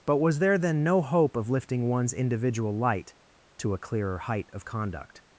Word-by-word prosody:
But 145 0 +4
was 155 0 +3
there 195 +1 +5
then 165 -5 +1
no 185 +4 +5
hope 160 -3 +3
of 115 -1 -3
lifting 125 -2 -1
one's 125 0 +1
individual 120 -4 -1
light 115 -5 -1 0.4
to 100 - -2
a - - -3
clearer 100 -4 -4
height 110 -1 -5
of 100 -2 -12
conduct? 100 - -8
125 Hz, 190 wpm, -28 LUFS, 110-150 Hz, 0.4 s, there